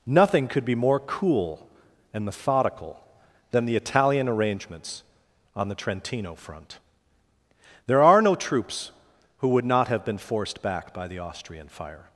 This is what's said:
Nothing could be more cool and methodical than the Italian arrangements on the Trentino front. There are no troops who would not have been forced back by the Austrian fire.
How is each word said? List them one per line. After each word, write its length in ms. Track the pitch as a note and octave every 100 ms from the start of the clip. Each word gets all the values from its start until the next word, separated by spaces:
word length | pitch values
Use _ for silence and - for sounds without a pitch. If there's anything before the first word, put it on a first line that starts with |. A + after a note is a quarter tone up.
Nothing 420 | - D3+ G3+ D#3+ C3
could 180 | C#3+
be 100 | A#2
more 240 | A#2+ B2+ C#3
cool 680 | - - F#3+ B2+ E2+ D2+ - _ _ _ _
and 120 | G#2+
methodical 760 | G2+ - - C3+ A#2 - D#2+ - _ _ _ _ _
than 140 | B2
the 100 | A#2+
Italian 520 | A2+ - C3+ C3+ C#3+ B2+
arrangements 760 | A2 G#2+ G2 - E2 - - _ _ _ _ _
on 120 | - G2+
the 80 |
Trentino 600 | G2+ - F#2+ - A#2+ F#2+
front. 440 | D#2+ - D#2 D#2+ - _ _ _ _ _ _ _ _ _ -
There 160 | - C3+
are 200 | D#3 G3+
no 140 | G#3+
troops 560 | F3+ - C3 G#2 - - _ _ _ _ _
who 120 | C3
would 160 | B2
not 220 | B2 B2+ B2
have 180 | A2+
been 120 | A2+ G2+
forced 440 | - A2 F#2+ -
back 320 | G#2 F2+ -
by 140 | F#2 F2+
the 120 | F2+
Austrian 480 | F2 E2 - D#2+ D2
fire. 420 | - D#2 D2+ -